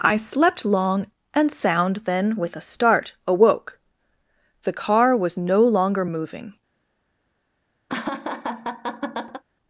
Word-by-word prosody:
I 215 - +5
slept 295 +9 +1
long 190 -1 +1 0.3
and 300 0 +2
sound 185 0 +1
then 190 +5 0
with 170 -3 -5
a 155 - -11
start 230 +3 +2
awoke. 225 - +3 0.8
The - - -3
car 240 +4 +3
was 175 -3 -2
no 185 +4 +3
longer 195 -4 +2
moving. 170 +6 -8
200 Hz, 100 wpm, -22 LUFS, 185-230 Hz, 0.8 s, I